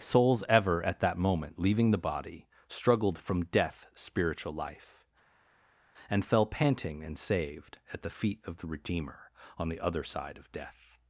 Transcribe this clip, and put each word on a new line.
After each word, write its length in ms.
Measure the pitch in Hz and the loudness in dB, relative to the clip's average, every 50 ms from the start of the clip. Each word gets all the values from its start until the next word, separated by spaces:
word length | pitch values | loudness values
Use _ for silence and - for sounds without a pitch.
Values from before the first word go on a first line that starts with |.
Souls 420 | - - - 123 123 127 131 113 - - | 0 4 4 6 6 6 4 2 2 4
ever 340 | 113 113 95 95 85 85 85 | 4 4 6 4 0 2 0
at 160 | 90 90 _ | -2 -2 _
that 180 | - - 82 | 0 0 0
moment 420 | 87 90 95 92 80 76 73 - 82 | 2 2 2 2 0 -2 -8 -6 0
leaving 320 | 87 98 104 110 117 113 | 0 2 2 4 4 2
the 60 | 104 | 2
body 500 | 92 - 80 73 73 71 82 85 82 - _ _ _ _ | 2 0 -4 -4 -4 -8 -10 -14 -16 -18 _ _ _ _
struggled 520 | _ - - - 123 120 110 107 98 85 - | _ -12 0 4 4 4 6 4 0 -2 -2
from 260 | - - 95 90 85 | -4 -2 0 0 0
death 400 | - - 107 87 80 - - - - _ | 2 2 2 2 2 -4 -14 -20 -18 _
spiritual 580 | - - - _ 104 87 82 76 - - 82 | -8 -8 -4 _ 0 0 0 -2 -4 -8 -8
life, 540 | 76 80 73 73 76 - - - - - _ _ _ _ _ _ _ _ _ _ _ _ _ _ _ _ _ _ _ - - - | -6 -6 -8 -8 -10 -16 -20 -20 -20 -20 _ _ _ _ _ _ _ _ _ _ _ _ _ _ _ _ _ _ _ -20 -6 0
and 160 | - 101 92 | 0 0 2
fell 200 | - - 113 107 | 4 4 4 4
panting 560 | - - - 151 143 131 - - 80 76 76 | 2 2 0 2 2 2 0 -2 -8 -8 -8
and 160 | 78 78 78 - | -10 -10 -8 -6
saved 600 | - - 104 90 80 71 73 80 - - - - _ - - | -2 0 0 0 0 -4 -8 -12 -16 -18 -20 -20 _ -14 -14
at 80 | - | -10
the 80 | - 101 | -8 -10
feet 300 | - - - 107 101 - _ | -6 -2 -2 -2 -2 -4 _
of 140 | - 82 - | -12 -10 -10
the 80 | - | -8
Redeemer 640 | 82 78 76 _ - 87 85 76 64 - - - - _ - - - - - | -8 -8 -8 _ -4 -2 -2 -4 -6 -10 -16 -20 -20 _ -20 -20 -20 -8 -4
on 100 | 85 82 | -4 -4
the 120 | 80 - | -4 -2
other 240 | - 87 82 80 73 | -2 -2 -2 -2 -4
side 320 | - - - 71 73 71 | -4 -6 -6 -6 -8 -12
of 160 | - - - | -16 -20 -14
death. 460 | - 76 69 - - - - - - _ _ | -14 -14 -12 -14 -18 -20 -20 -20 -20 _ _